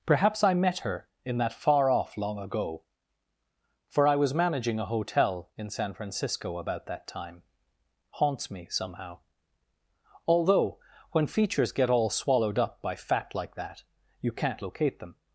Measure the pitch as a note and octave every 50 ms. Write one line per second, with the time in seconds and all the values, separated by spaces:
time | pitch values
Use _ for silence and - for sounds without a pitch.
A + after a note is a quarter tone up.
0 | _ - D#3 - F3+ G#3+ - - - G3 F3+ F3 F#3 F#3 F3+ - - G#2+ F2+ F2
1 | - _ _ _ _ C3 A#2+ A#2+ - C#3+ - - - D#3 D3 C#3+ C3+ C3+ B2+ A2+
2 | F2+ - - G#2+ G#2 G#2 G#2+ G2+ G2 F#2+ G2+ A2 G2 E2 D#2+ D#2+ _ _ _ _
3 | _ _ _ _ _ _ _ _ _ _ _ _ _ _ _ _ _ _ - D3
4 | C#3+ D3 C#3+ C#3+ D3 C3 C3+ D#3+ F3 F3 - - A2+ A#2 A2 A2 G#2 F#2 A#2 A2
5 | G#2 - - - C3 G#2 F#2 F2+ E2+ _ _ - G#2+ G#2 - - A2 G2+ F#2+ -
6 | G#2+ G2+ - - - B2+ - - - F#2+ F2 F2 E2+ G2 F2+ F2 - - F2+ -
7 | _ - - F#2+ F2 E2+ F2 F2+ _ _ _ _ _ _ _ _ _ _ _ _
8 | _ _ - - D#3 D3 C#3 C3 - - G2+ F2+ F2 - - - F#2 F#2 F2 F2
9 | F#2+ F2+ F2 - _ _ _ _ _ _ _ _ _ _ _ _ _ _ _ _
10 | _ _ _ - _ - E3+ E3+ E3 F3 G3+ F3+ B2 G2 - _ _ _ - -
11 | - _ - D#3+ D3+ - - G#3+ G#3+ F#3+ - - B2+ A2 - - C3 A#2+ B2 A#2+
12 | A2+ G#2+ - - - - C3 A#2+ A2+ G#2 G2 A#2+ A#2 G#2 - _ - F#2+ F2+ -
13 | - - C#3 A2+ - - - G2 F2 - _ F#2 F2 E2+ E2 - _ _ _ _
14 | _ _ _ _ - A#2+ - - D3+ C3+ A2 - G#2 F#2 - - D3+ C#3 - _
15 | F2+ F2+ - _ _ _